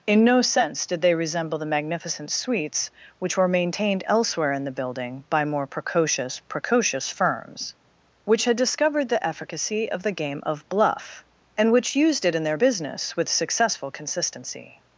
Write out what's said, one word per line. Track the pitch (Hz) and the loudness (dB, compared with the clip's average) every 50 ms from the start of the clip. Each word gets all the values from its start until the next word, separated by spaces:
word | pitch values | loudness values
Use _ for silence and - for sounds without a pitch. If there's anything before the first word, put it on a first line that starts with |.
| _ | _
In | - 208 214 226 | 4 6 6 6
no | 240 247 254 | 8 6 4
sense | 240 - - 190 175 151 - - - | 4 4 2 2 2 2 -2 -6 -4
did | - 180 170 170 | -4 -2 2 4
they | 180 170 | 4 4
resemble | 165 165 156 156 170 165 156 160 151 | 4 0 -2 -2 -4 -2 -2 -4 -4
the | 156 151 151 | -2 0 0
magnificent | 147 151 156 170 165 - 170 - - 147 147 | -2 0 -2 -6 -6 -4 -8 -8 -8 -6 -6
suites | - - - 254 254 190 151 147 - - - - _ - - - _ _ | -6 -4 -2 -2 -2 -2 -2 -2 -4 -4 -6 -6 _ -20 -20 -20 _ _
which | 190 180 - | -4 -2 2
were | 190 185 | 2 2
maintained | 180 180 180 175 180 175 - 208 208 196 190 - | 4 4 2 0 0 -2 -2 0 0 0 -2 0
elsewhere | - 208 226 233 - - 170 156 139 | 2 2 2 2 0 0 0 0 0
in | 139 139 139 | 0 -2 -4
the | 139 131 | -4 -4
building | - 131 127 123 127 123 123 127 135 139 _ | -4 -6 -4 -4 -6 -6 -6 -8 -12 -4 _
by | 165 156 147 | 0 0 2
more | 151 147 143 139 | 2 0 -2 -4
precocious | 135 - 156 - - - 175 160 151 - - 123 127 - - _ | -4 -6 -8 -6 0 0 2 2 2 0 -2 -4 -6 -8 -12 _
precocious | _ - - - - 233 247 196 - - 135 - - | _ -8 -6 -2 2 2 2 2 2 -2 -2 -6 -8
firms | - - 190 165 131 110 - - - - - - - _ _ _ _ _ _ _ _ _ _ | -2 0 0 0 0 -2 -8 -14 -12 -12 -12 -12 -12 _ _ _ _ _ _ _ _ _ _
which | 202 220 220 - | 2 2 4 4
had | 247 233 | 0 2
discovered | 220 254 240 - - 302 311 294 302 277 233 | 2 2 -2 0 2 0 2 2 0 0 0
the | 247 - - | 0 0 0
efficacy | 165 156 - 156 - 170 156 - - 214 214 226 - | -2 -4 -6 -10 -10 -6 -6 -4 -4 -2 -4 -2 -4
of | - 185 | -4 -4
the | 180 214 | -4 -4
game | 185 - 156 143 143 143 | -2 -2 -4 -4 -6 -4
of | - - 151 147 - _ | -4 -4 -4 -4 -6 _
"bluff," | 185 202 220 156 - - - - - - _ _ _ _ _ _ _ | 2 4 4 4 4 0 -6 -14 -18 -20 _ _ _ _ _ _ _
and | - 214 226 | 2 4 6
which | 233 247 240 - - | 6 4 4 2 2
used | 269 302 320 285 - - | 2 4 4 2 2 0
it | 180 160 | 0 0
in | 160 160 | 2 0
their | 151 156 | 0 2
business | 151 247 269 240 185 156 135 - - - - - | 4 4 4 4 2 -6 -6 -6 -8 -8 -6 -2
with | - 165 | -2 -2
successful | - - - 165 - - - 233 214 - - - 139 | 0 0 -2 0 -2 2 0 2 0 0 -4 -6 -10
consistency. | - - 156 147 - 180 160 - - 127 127 - - - - - - _ _ _ _ | -10 -10 -8 -6 -4 -4 -4 -4 -6 -8 -12 -12 -12 -12 -16 -18 -20 _ _ _ _